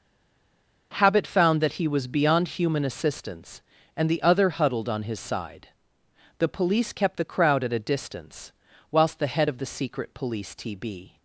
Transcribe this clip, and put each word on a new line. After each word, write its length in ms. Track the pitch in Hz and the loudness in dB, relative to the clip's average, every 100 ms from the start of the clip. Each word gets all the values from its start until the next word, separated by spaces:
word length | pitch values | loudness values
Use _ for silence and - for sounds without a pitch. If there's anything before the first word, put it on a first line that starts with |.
| _ _ _ _ _ _ _ _ _ | _ _ _ _ _ _ _ _ _
Habit 340 | - 202 190 156 | 4 4 4 2
found 360 | 196 170 156 | 4 4 4
that 180 | 151 - | 2 0
he 80 | 160 | 0
was 180 | 143 127 | 0 0
beyond 420 | 143 147 165 175 | 2 4 4 0
human 360 | - 170 151 | 0 0 0
assistance) 800 | 139 - 151 - - 87 95 - _ _ _ - | -2 0 -2 -2 -10 -12 -14 -20 _ _ _ -4
and 140 | 160 | 0
the 120 | 165 | 2
other 280 | 165 175 190 | 4 4 2
huddled 400 | 156 147 120 110 | 2 0 0 -2
on 140 | 107 | -4
his 140 | 104 110 | -4 -8
side. 500 | - 104 80 80 - _ _ _ _ _ _ _ | -4 -4 -4 -14 -20 _ _ _ _ _ _ _
The 120 | 160 | -4
police 420 | - 180 220 240 | 0 0 0 -2
kept 260 | - 196 - | -2 -2 0
the 140 | 165 | -4
crowd 320 | - 165 139 | 2 4 4
at 100 | 123 | 0
a 140 | 117 110 | -4 -2
distance 680 | 139 - 92 76 - - _ _ _ _ | -4 -4 -14 -14 -18 -20 _ _ _ _
whilst 280 | 156 156 - | 2 2 0
the 80 | 143 | -4
head 240 | 165 151 | 0 0
of 100 | 123 | -2
the 80 | 135 | -10
secret 480 | - 127 - - | -6 -6 -6 -10
police 400 | - 127 110 98 | -6 -6 -4 -8
(T 220 | - 117 98 | -10 -8 -6
B. 380 | 117 92 90 _ | -6 -8 -14 _